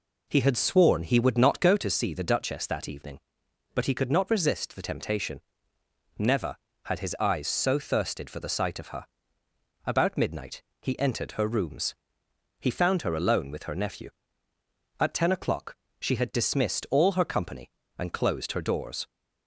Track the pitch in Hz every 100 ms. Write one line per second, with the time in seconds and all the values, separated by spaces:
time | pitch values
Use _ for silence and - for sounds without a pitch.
0 | _ _ _ 147 123 127 - 185 165 82
1 | 82 120 123 117 127 - 175 202 101 -
2 | 101 78 87 117 - - - 76 - 73
3 | 73 69 _ _ _ _ _ - 135 131
4 | 123 156 190 214 156 101 - - - 73
5 | - 107 - 69 _ _ _ _ _ _
6 | _ - 107 131 73 - _ _ - 90
7 | 95 - 104 82 73 - 135 143 - 117
8 | 92 - 73 85 78 - 90 - - 69
9 | - _ _ _ _ _ _ _ - 123
10 | 180 - 104 78 64 - _ _ - 127
11 | 135 - 78 - 110 113 82 62 - -
12 | _ _ _ _ _ _ 131 - 180 190
13 | 95 80 92 113 69 73 - 76 101 -
14 | - _ _ _ _ _ _ _ _ _
15 | 151 - 170 185 - 76 - - _ _
16 | - 117 123 120 - 139 117 - - 135
17 | 185 180 170 113 87 65 60 _ _ -
18 | 87 - 107 71 - 92 85 85 65 -
19 | - _ _ _